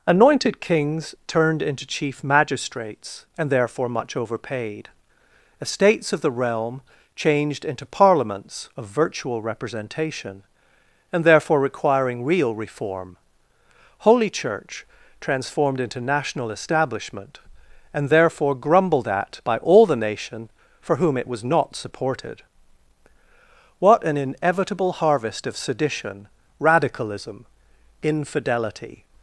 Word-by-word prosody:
Anointed 240 +5 +6
kings 155 -1 -2
turned 160 -2 +2
into 145 -1 -4
chief 135 -1 -6
magistrates, 140 -6 -1
and 160 -4 -3
therefore 125 -1 0
much 115 -2 -6
overpaid; 115 -1 -7 0.7
estates 205 +1 +2
of - - -3
the - - +1
realm 120 0 -4 0.3
changed 150 -3 0
into 150 -5 -7
parliaments 125 - +2
of 110 - -12
virtual 120 -1 -2
representation, 110 0 -7 0.7
and 175 -2 0
therefore 160 -2 +6
requiring 135 -3 0
real 155 -8 +1
reform; 95 -3 -9 0.8
holy 220 -2 +5
Church - - -7 0.3
transformed 135 +1 -2
into 125 0 -5
national 135 -2 -2
establishment, 110 - -3 0.5
and 145 -2 -3
therefore 155 -2 +4
grumbled 155 +1 +3
at 100 0 -4
by 115 -2 0
all 205 - +8
the 155 - 0
nation 110 +1 -6 0.3
for - - 0
whom 155 -7 +1
it 120 - -4
was 120 -3 -8
not 125 - 0
supported. - - -7 1.4
What 215 +5 +7
an 155 -2 0
inevitable 180 +7 -1
harvest 145 - -1
of - - -7
sedition, 105 -8 -4 0.3
radicalism, 145 -10 0 0.5
infidelity! 140 -7 -3
140 Hz, 110 wpm, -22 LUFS, 115-160 Hz, 1.4 s, all